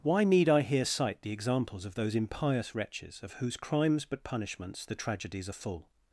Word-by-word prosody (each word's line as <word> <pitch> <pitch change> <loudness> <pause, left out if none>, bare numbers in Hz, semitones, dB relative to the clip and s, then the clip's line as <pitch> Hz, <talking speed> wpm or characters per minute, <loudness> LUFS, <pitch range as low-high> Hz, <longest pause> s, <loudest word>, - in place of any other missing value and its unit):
Why 170 +8 +5
need 185 -4 +7
I 150 -1 +8
here 135 -1 +2
cite 105 -3 0
the 105 - -6
examples 105 -2 -2
of 105 - -9
those 110 +2 -2
impious 115 +2 0
wretches - - -6
of - - -12
whose 120 -1 -3
crimes 150 -1 +2
but 140 -2 -7
punishments 100 -5 -6
the - - -6
tragedies 95 +1 -5
are 100 - -7
full? 95 -5 -9
120 Hz, 195 wpm, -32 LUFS, 105-150 Hz, -, I